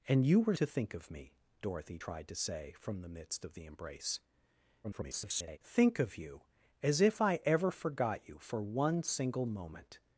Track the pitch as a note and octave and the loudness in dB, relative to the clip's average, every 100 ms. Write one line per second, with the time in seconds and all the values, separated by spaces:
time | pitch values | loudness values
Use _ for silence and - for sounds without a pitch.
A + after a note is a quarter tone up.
0 | - C3+ C3 G3 A3+ F3+ D3+ - G#2+ E2+ | 6 6 8 6 6 2 2 0 -2 -6
1 | - D#2 C2 _ _ _ G#2 E2+ - E2 | -10 -14 -14 _ _ _ -4 -4 -6 -10
2 | - E2 D2+ - - D#2+ D2 - - G2 | -8 -8 -8 -6 -4 -4 -8 -10 -6 -6
3 | F2 E2+ D#2+ - - - D#2 D2+ E2+ C#2 | -8 -10 -8 -8 -8 -12 -14 -10 -12 -8
4 | - - _ _ _ _ _ _ G#2+ - | -8 -8 _ _ _ _ _ _ -10 -8
5 | C#2 - - - E2 D2+ - - A#3+ A#3 | -8 -8 -6 -6 -6 -12 -2 4 4 4
6 | A#2 - D#2 C#2 _ _ _ _ C#3 D3 | -2 -2 -12 -12 _ _ _ _ 0 4
7 | G#3 - G#3+ F3 - D#3+ F#3 - E3 C#3 | 4 4 2 2 2 4 2 0 -6 0
8 | A#2 G2+ - D2+ - A2 G#2 A#2 D3 E3+ | 0 0 -8 -16 -6 -4 -2 0 2 2
9 | D#3+ - C3 B2 B2 G#2 E2+ D#2 - - | -2 -2 -2 0 -2 -4 -6 -12 -16 -20
10 | _ | _